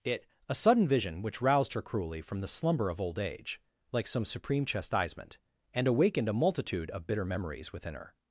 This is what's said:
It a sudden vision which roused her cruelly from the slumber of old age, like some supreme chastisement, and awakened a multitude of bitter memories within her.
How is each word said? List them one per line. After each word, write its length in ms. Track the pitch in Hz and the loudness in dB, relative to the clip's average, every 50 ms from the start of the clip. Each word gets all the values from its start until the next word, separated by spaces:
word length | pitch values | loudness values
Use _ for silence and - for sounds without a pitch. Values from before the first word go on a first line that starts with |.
| _ | _
It 220 | 123 120 98 _ _ _ _ _ - | -2 -4 -4 _ _ _ _ _ 0
a 60 | 131 | 2
sudden 320 | - - 214 240 240 202 | 6 6 6 6 6 6
vision 340 | 139 139 127 98 92 80 87 | 4 4 2 2 0 -6 -4
which 200 | 104 110 - - | -6 -6 -4 0
roused 320 | 120 131 143 143 139 - - | 2 4 4 4 4 2 -2
her 80 | 117 | -6
cruelly 400 | - - - 107 87 80 80 80 | -6 -2 -4 -2 -2 -2 -6 -8
from 180 | 80 - 104 98 | -8 -6 -6 -4
the 80 | 92 | -2
slumber 420 | 92 - - - 165 170 131 107 92 | 0 0 0 2 0 0 2 0 -2
of 100 | 87 95 | -2 -2
old 200 | 98 87 82 104 | -4 -4 -2 -4
age, 420 | 101 87 64 - 110 - - - _ _ _ _ _ _ | -4 -4 -6 -8 -10 -12 -12 -12 _ _ _ _ _ _
like 160 | - 120 110 | -4 -2 -2
some 180 | - - 127 107 | 0 0 0 0
supreme 400 | - - - - - 143 143 139 | -2 -4 -6 -2 -2 0 0 0
chastisement, 720 | - - 101 - - - 101 90 82 - - - - - _ _ _ _ _ _ _ - | -2 -2 -4 -2 0 0 0 0 0 -4 -10 -14 -16 -18 _ _ _ _ _ _ _ -4
and 140 | 123 123 | 0 2
awakened 420 | 131 120 120 170 208 - 143 117 107 | 4 4 6 4 4 4 0 0 0
a 40 | 104 | 2
multitude 560 | 113 147 185 180 - - - - 87 80 78 | 2 2 2 0 -2 -4 -4 -4 -4 -4 -6
of 160 | - 92 80 | -8 -8 -4
bitter 180 | - 110 104 95 | -2 -2 -2 0
memories 460 | 90 92 92 90 80 71 - - - | -2 -2 -4 -4 -6 -6 -8 -10 -10
within 220 | - 85 - 85 76 | -12 -10 -10 -8 -10
her. 220 | - 80 - _ _ _ _ | -10 -12 -16 _ _ _ _